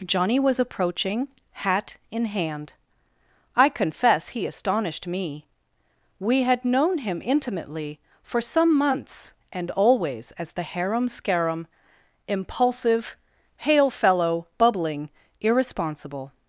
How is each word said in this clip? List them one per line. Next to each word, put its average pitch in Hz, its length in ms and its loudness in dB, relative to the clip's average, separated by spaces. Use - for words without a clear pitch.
Johnny 190 340 2
was 262 200 2
approaching, 202 680 -2
hat - 460 -4
in 233 160 -2
hand. 160 480 -4
I 277 140 6
confess 175 600 2
he 202 180 -4
astonished 190 600 -4
me. 170 400 -6
We 247 240 2
had 247 220 0
known 285 340 2
him 208 260 -4
intimately 165 760 -2
for - 180 -2
some 330 360 2
months, 277 580 -2
and 175 200 -6
always 190 600 2
as - 200 -8
the 175 100 -6
harum 202 460 -2
scarum, 165 580 -2
impulsive, 226 880 0
hail 285 320 4
fellow, 170 560 2
bubbling, 160 540 0
irresponsible. 156 920 -2